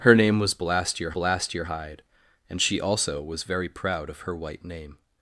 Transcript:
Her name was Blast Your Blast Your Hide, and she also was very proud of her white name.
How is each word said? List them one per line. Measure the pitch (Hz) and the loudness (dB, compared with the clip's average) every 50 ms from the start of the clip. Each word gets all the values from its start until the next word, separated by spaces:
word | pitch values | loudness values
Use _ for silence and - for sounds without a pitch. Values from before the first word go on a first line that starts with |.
Her | - 123 117 | 10 10 10
name | 113 110 107 107 107 | 10 8 6 4 2
was | 104 98 - | 2 0 -2
Blast | - 87 85 87 90 90 - - - | -4 -2 0 0 0 0 -2 -6 -4
Your | 87 82 | -6 -6
Blast | 82 90 87 90 92 90 - - - | -4 -2 0 0 0 0 -2 -6 -6
Your | 85 | -8
Hide, | 82 85 82 80 78 76 76 - _ _ _ _ _ _ _ _ _ | -6 -6 -8 -8 -8 -12 -16 -18 _ _ _ _ _ _ _ _ _
and | _ 87 90 | _ -4 -2
she | - - 101 - | 0 0 0 -2
also | - 92 104 104 - - 73 73 | 0 0 0 0 -2 -4 -4 -6
was | 73 78 82 78 | -8 -8 -8 -8
very | - - 92 92 90 85 | -6 -4 -4 -4 -4 -6
proud | _ - - 95 92 82 76 78 | _ -6 -4 -4 -4 -4 -6 -10
of | - - | -12 -12
her | - - 87 | -10 -8 -8
white | 82 80 78 78 - | -8 -8 -10 -10 -12
name. | - 85 85 80 76 73 71 _ _ _ _ _ | -12 -12 -12 -12 -12 -14 -18 _ _ _ _ _